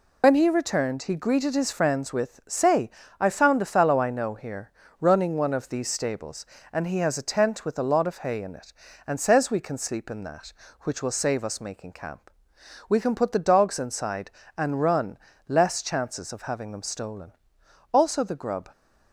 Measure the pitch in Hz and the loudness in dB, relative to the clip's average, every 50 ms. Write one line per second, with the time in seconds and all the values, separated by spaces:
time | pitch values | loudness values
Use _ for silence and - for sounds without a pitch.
0 | _ _ _ _ - 277 277 285 320 339 320 339 - - - 160 135 131 131 135 | _ _ _ _ 6 6 8 8 4 4 4 2 0 0 0 0 0 0 -2 -4
1 | - - 185 160 - 220 262 277 254 294 254 277 269 - - - 175 147 139 135 | -4 -4 -4 -2 0 0 0 2 0 0 -2 -2 -2 -2 0 0 2 2 2 0
2 | 135 - - 123 123 - _ - _ - - - - 359 349 220 120 - _ - | -2 -4 -2 -4 -4 -4 _ -20 _ -10 -2 2 4 4 4 4 0 -4 _ -20
3 | - - - _ 190 196 - - 285 285 277 247 196 - - 190 170 160 143 131 | -20 -20 -6 _ 0 0 2 4 4 4 4 2 -2 2 4 4 6 6 4 4
4 | 127 123 123 123 117 110 107 - - 117 104 98 104 _ _ _ _ - _ _ | 2 0 -2 -2 -4 -4 -6 -8 -10 -10 -10 -10 -12 _ _ _ _ -20 _ _
5 | 156 175 190 190 185 170 160 151 147 143 139 131 - - 127 123 123 - - - | 4 4 4 4 4 0 0 0 0 0 0 -2 -4 -6 -8 -6 -4 -6 -4 -4
6 | 127 117 107 95 - 73 - - - _ - - - - - 160 170 175 185 185 | -4 -4 -4 -6 -10 -14 -14 -16 -18 _ -20 -20 -20 -6 -6 -4 -4 -2 -2 0
7 | 175 156 139 143 135 - - 208 214 220 220 - - 160 - - 127 131 143 160 | 0 0 -2 -2 -8 -4 2 2 2 2 0 -6 -8 -6 -4 -2 0 2 2 2
8 | 165 175 - - - 131 120 110 98 95 87 - - - _ _ - - - - | 2 0 -6 -6 -6 -6 -6 -6 -6 -10 -12 -14 -18 -20 _ _ -20 -20 -20 -16
9 | _ - 143 139 - - 220 262 262 - 233 175 - - 143 131 - - 123 113 | _ -8 -6 -4 4 6 6 6 6 2 -2 -4 -2 -4 -8 -8 -6 -6 -6 -6
10 | - - 113 107 98 87 73 78 - - - _ - - - _ - 156 143 - | -6 -8 -10 -10 -10 -12 -12 -14 -18 -20 -20 _ -20 -20 -20 _ -6 -6 -6 -4
11 | 139 127 - - - 143 139 127 113 110 - - 113 104 95 - - 90 - - | -4 -4 -4 -2 0 0 0 0 -2 -6 -8 -8 -10 -12 -12 -12 -16 -18 -16 -12
12 | - 80 71 - _ - _ _ _ _ _ _ - - - - - _ 202 226 | -14 -14 -14 -14 _ -20 _ _ _ _ _ _ -20 -20 -20 -20 -2 _ 0 2
13 | - 247 226 - 240 233 - 202 165 - 180 190 202 - - - 131 123 - - | 2 0 2 2 0 2 2 0 4 6 6 6 6 4 0 -6 -6 -6 -6 -6
14 | 123 107 98 98 98 - _ - - - _ - 156 143 143 139 147 165 170 156 | -6 -4 -4 -6 -8 -12 _ -20 -20 -14 _ -4 -2 -2 0 0 2 2 2 2
15 | 120 98 - _ - - _ _ _ - 135 160 175 180 - - - - - 139 | 0 -4 -8 _ -20 -20 _ _ _ 0 2 4 4 4 0 -6 -6 -4 -4 -4
16 | 123 117 - - 90 - 123 107 - - 123 113 113 107 104 101 101 - - - | -4 -4 -8 -12 -10 -12 -12 -12 -8 -8 -8 -8 -8 -10 -10 -10 -10 -10 -8 -8
17 | 117 107 107 101 85 82 _ _ _ _ _ _ _ _ _ _ _ _ - 262 | -8 -8 -8 -12 -14 -18 _ _ _ _ _ _ _ _ _ _ _ _ 4 4
18 | 320 320 - 294 247 196 170 139 - 113 98 92 90 - _ _ _ _ _ _ | 4 4 0 -4 -2 -4 -4 -6 -4 -4 -4 -4 -6 -12 _ _ _ _ _ _
19 | _ _ | _ _